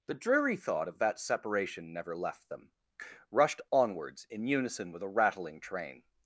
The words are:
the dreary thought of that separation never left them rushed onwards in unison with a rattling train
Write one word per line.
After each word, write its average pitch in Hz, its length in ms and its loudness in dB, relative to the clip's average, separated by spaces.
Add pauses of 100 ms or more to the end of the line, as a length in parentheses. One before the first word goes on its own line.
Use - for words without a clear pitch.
the 151 60 -4
dreary 254 440 2
thought 82 300 0
of 87 120 -12
that 107 200 2
separation 98 720 -2
never 85 220 -6
left 85 340 -6
them - 220 -12 (580)
rushed 143 320 4 (100)
onwards 92 580 2
in 110 180 -4
unison 127 440 0
with 87 120 -8
a 98 40 -4
rattling 95 520 2
train 73 440 -8 (220)